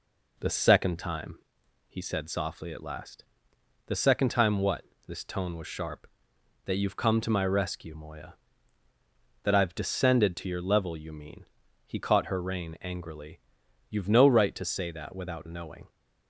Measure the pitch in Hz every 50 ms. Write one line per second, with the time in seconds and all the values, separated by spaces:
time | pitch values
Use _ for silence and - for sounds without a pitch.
0 | _ _ _ _ _ _ _ _ - 92 - - - - 104 - - 92 87 82
1 | - 90 82 78 - - - - _ _ _ _ _ _ _ _ _ _ _ 95
2 | - - - 80 78 78 - 87 78 80 - - 90 85 78 - 78 76 71 -
3 | - - - - _ _ _ _ _ _ _ _ _ _ _ _ _ - 104 -
4 | - 139 127 - 139 117 - 127 113 107 104 98 98 98 85 - - _ _ _
5 | _ - 87 - - - - 101 92 87 85 82 80 - - - 87 80 76 _
6 | - - _ _ _ _ _ _ _ _ _ _ _ - 95 98 98 95 - -
7 | - 113 110 113 107 110 107 98 95 95 95 101 95 - - _ - 82 76 78
8 | 78 78 78 78 80 - - _ _ _ _ _ _ _ _ _ _ _ _ _
9 | _ _ _ _ _ _ _ _ _ 101 98 101 98 87 - - 98 - - -
10 | - 127 127 120 107 98 87 - - 95 90 87 87 92 104 107 95 90 82 80
11 | 78 80 80 76 73 76 - - - _ _ _ _ _ _ _ _ _ - 98
12 | - - 110 101 - - 98 92 87 92 92 92 85 82 80 - - 90 90 90
13 | 85 85 78 76 73 78 80 _ _ _ _ _ _ _ _ _ _ _ 107 104
14 | 92 95 107 117 135 143 123 113 104 87 - - 92 - - - 90 85 80 78
15 | 73 73 - 92 90 87 82 80 78 82 85 85 85 78 - - - - _ _
16 | _ _ _ _ _